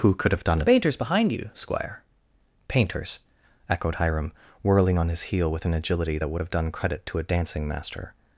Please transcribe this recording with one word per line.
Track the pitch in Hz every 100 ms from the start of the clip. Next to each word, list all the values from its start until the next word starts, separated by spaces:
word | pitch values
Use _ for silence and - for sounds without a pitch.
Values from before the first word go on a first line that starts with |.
Who | 104
could | 95 -
have | 95
done | - 80
it?" |
"The | 78
painters | 254 170
behind | 131 - 190 220
you, | 107 107
squire." | - - - - - _ _ _ _ _ _ -
"Painters!" | 127 98 76 78 - _ _ _ _ -
echoed | 87 82
Hiram, | 80 85 78 76 - - _
whirling | 101 98 92 87
on | 85
his | 82
heel | - 92 82
with | 80
an | 87
agility | 82 - 87 80 78
that | 76
would | 82
have | 82
done | 85 80
credit | - 90 80 -
to | -
a |
dancing' | 80 87 85 78 76
master. | 73 - - - _ _